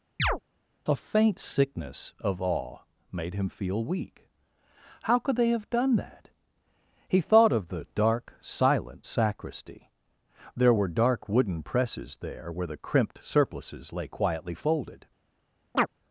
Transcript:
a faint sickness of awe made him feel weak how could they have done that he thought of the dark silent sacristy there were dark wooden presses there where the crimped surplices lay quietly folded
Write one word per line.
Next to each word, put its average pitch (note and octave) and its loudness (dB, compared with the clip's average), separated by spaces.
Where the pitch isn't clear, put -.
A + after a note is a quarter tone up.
a C#3+ 4
faint G#3+ 2
sickness - -2
of F#2+ -2
awe C#2+ -2
made F2+ -4
him G2 -2
feel G2 -4
weak D3+ -8
how A#3+ 2
could B3 -2
they A#3 2
have A#3 -2
done B3+ 2
that - -6
he F#3 4
thought A3 6
of G#2 0
the E2 -6
dark A2+ 0
silent B2+ 0
sacristy - -4
there B2 6
were G2+ 2
dark A#2 0
wooden G2+ 0
presses - -4
there E2 -8
where E2+ -4
the D#2 -8
crimped - 0
surplices - -2
lay E2+ -6
quietly F2 -2
folded C#3 -4